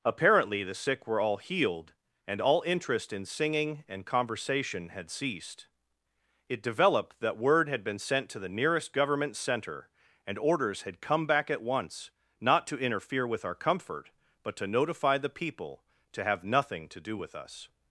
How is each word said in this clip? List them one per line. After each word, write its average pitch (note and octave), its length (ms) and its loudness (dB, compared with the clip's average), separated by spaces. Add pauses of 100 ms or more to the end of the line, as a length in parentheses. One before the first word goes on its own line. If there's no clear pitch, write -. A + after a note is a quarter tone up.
Apparently A#2 600 4
the F#2+ 100 -6
sick - 320 -4
were A2 160 0
all G#2 160 2
healed G2+ 560 -2 (340)
and G2 140 -4
all C#3+ 240 4
interest E3 480 -2
in G2 120 -6
singing D3+ 640 -2
and F#2+ 180 -10
conversation A#2+ 840 -2
had F2 220 -12
ceased. - 560 -8 (840)
It A#2+ 140 -4
developed B2 560 2
that A2 180 0
word D3 320 4
had B2 140 -2
been G#2 160 -4
sent C3+ 300 -2
to - 100 -10
the F#2+ 100 -6
nearest D3 440 0
government C#3+ 420 0
center, E2 540 -4 (360)
and G2+ 120 -4
orders C#3 460 2
had F#2 180 -10
come D#3 240 2
back D3 240 2
at C#3+ 140 -2
once, A#2+ 480 -4 (280)
not C#3+ 280 4
to D3 100 -4
interfere B2 500 0
with A2+ 180 -2
our F2 100 -4
comfort D3+ 540 -2 (340)
but A2 140 -6
to G#2 80 -4
notify C#3 540 2
the C#3 100 -2
people F2+ 540 -8 (280)
to G#2 120 -6
have G2 200 0
nothing G2 460 0
to - 100 -14
do G#2+ 160 -6
with F2+ 200 -10
us. - 340 -14 (200)